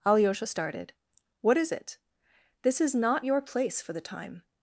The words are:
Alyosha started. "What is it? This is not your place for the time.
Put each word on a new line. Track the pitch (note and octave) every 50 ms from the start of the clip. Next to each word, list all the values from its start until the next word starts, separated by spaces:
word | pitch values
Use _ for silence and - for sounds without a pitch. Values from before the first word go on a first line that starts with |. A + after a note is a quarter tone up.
| _
Alyosha | G3+ G#3+ G#3+ G#3 G3 G3 - A3+
started. | - - F#3 D#3+ D#3 - - - - _ _ _ _ _ _ _ _ _ _
"What | - G#3+ B3
is | E4 D#4+ D#4
it? | - - - - - _ _ _ _ _ _ _ _ _ _ _ _ _
This | - B3 C4 -
is | E4 C#4+ C4
not | A#3+ A3+ A3+ B3 - -
your | C4+ C4+ C#4
place | C#4 - - B3 C4 - - -
for | - -
the | E3+ E3
time. | - - F#3+ F3 E3+ - - F3 _ _ _ _